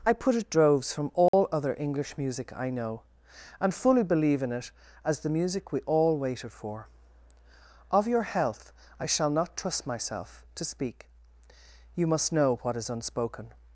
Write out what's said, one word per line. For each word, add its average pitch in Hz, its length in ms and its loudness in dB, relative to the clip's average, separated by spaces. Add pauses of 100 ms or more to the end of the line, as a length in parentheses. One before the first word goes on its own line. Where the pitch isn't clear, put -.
I 233 100 4
put 240 200 2
it 233 160 -2
droves 147 440 4
from 147 200 -4
all 180 380 4
other 143 280 -2
English 143 380 -4
music 135 360 -6
I 131 180 -4
know, 117 320 -6 (560)
and 190 140 0
fully 254 300 4
believe 151 380 2
in 123 100 -2
it 120 200 -6 (340)
as 151 140 -2
the 151 100 -4
music 180 420 -2
we 135 100 -2
all 160 360 2
waited 127 340 -6
for. 107 380 -12 (1000)
Of 202 160 4
your 233 160 2
health 151 500 -2 (260)
I 131 60 -4
shall 151 240 0
not 156 280 -2
trust - 280 -6
myself 110 580 -8 (120)
to - 100 -8
speak; - 420 -8 (880)
you 175 120 0
must 160 260 0
know 139 300 4
what 120 140 -2
is 113 120 -6
unspoken." 113 640 -6 (220)